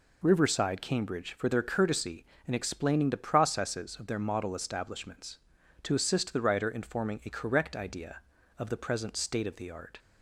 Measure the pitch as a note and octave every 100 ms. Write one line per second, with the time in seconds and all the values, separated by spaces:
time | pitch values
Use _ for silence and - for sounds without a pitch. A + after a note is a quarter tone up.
0 | _ _ D#3+ F3+ C#3+ - G2 F#2 - B2+
1 | G#2 F2+ - - B2+ A#2+ A#2 - F#3 D3+
2 | F#2 E2+ - - - B2 - - C#3+ D3+
3 | C#3+ A#2+ - D3+ D#3 - G2 F#2+ E2+ -
4 | G#2 G#2+ G#2 G#2+ G#2 F#2 - F#2+ G2 -
5 | - - - - _ _ _ - - C#3+
6 | - F#3 - B2+ A2+ G2+ G#2+ A#2 - A#2+
7 | A2 G#2+ A2 - A2+ C3+ D#3+ A#2 F#2+ F2+
8 | D#2+ - _ _ _ - A2 A#2 - A#2+
9 | A2 - - A#2+ G#2 - F2+ E2 E2+ -
10 | _ _